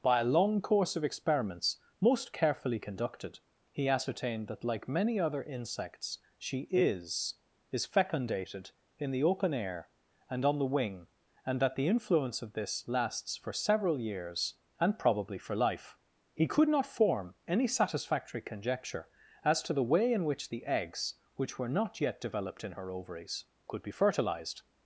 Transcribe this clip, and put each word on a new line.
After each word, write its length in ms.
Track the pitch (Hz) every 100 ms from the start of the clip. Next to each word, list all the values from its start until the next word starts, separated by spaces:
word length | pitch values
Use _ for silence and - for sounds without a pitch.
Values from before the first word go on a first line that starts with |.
By 200 | 131 123
a 100 | 120
long 300 | 151 208 214
course 340 | - 208 180
of 80 | 165
experiments 720 | 151 - - 147 104 87 - - _ _
most 340 | 214 262 -
carefully 460 | - 156 143 131 113
conducted, 600 | - 98 120 - 85 - _ _ _
he 160 | - 135
ascertained 600 | 131 - 127 123 113 107
that 160 | 110
like 240 | 117 113 -
many 320 | 151 220 220
other 240 | 160 139
insects, 760 | 139 131 117 - 92 - - - _ _
she 220 | - 131 147
is 640 | 185 165 95 85 - - - _ _ _
is 140 | 123
fecundated 880 | - 202 180 147 120 98 95 98 98 _ _ _
in 140 | 139
the 120 | 131
open 300 | 156 190 180
air, 360 | 135 95 90 - _ _ _ _
and 160 | 127
on 140 | 139 147
the 80 |
wing, 400 | 135 139 113 92 85 _ _ _
and 140 | - 127
that 160 | 131
the 120 | - 143
influence 540 | 233 - 165 131 -
of 120 | 110
this 340 | - 104 - -
lasts 500 | 123 117 - - -
for 160 | -
several 460 | - - 214 190 143
years, 560 | 110 98 87 87 - - _ _
and 180 | 180 202
probably 400 | 123 104 98 98
for 180 | -
life. 420 | 107 120 87 - - _ _ _
He 140 | - 156
could 200 | - 302
not 200 | 294 -
form 480 | - 208 113 90 - -
any 200 | 190 262
satisfactory 720 | - - 151 - 143 - 120
conjecture, 680 | - 104 110 127 - 85 - _ - -
as 160 | 151 165
to 100 | -
the 100 | 143
way 280 | 120 170 247
in 140 | 226
which 240 | 160 139 -
the 160 | 117
eggs 500 | 143 127 85 - - - _
which 240 | - 135 -
were 100 | 120
not 320 | 156 214 -
yet 180 | 139 -
developed 440 | 113 104 95 -
in 100 | 110
her 160 | 92 95
ovaries, 560 | 92 90 85 85 - - _ -
could 160 | 110
be 80 | 104
fertilized. 720 | - 202 - 104 82 82 - _ _